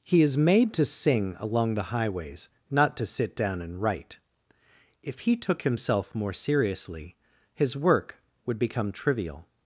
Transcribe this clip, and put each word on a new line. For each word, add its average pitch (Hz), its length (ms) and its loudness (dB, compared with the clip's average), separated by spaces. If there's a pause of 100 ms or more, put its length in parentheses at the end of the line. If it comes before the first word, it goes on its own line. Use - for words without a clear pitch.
He 175 180 6
is 139 160 4
made 196 360 4
to 156 120 2
sing 104 540 0
along 113 360 0
the 104 80 0
highways, 90 680 -4 (200)
not 143 280 2
to 117 80 -2
sit 107 300 -4
down 98 260 -2
and 87 200 -8
write. 104 360 -4 (880)
If - 180 -10
he 233 140 2
took 190 260 -2
himself 113 520 0
more 101 200 -4
seriously, 95 840 -2 (380)
his 135 220 -2
work 143 420 2 (280)
would 117 140 -4
become 110 320 -2
trivial. 85 560 -4 (180)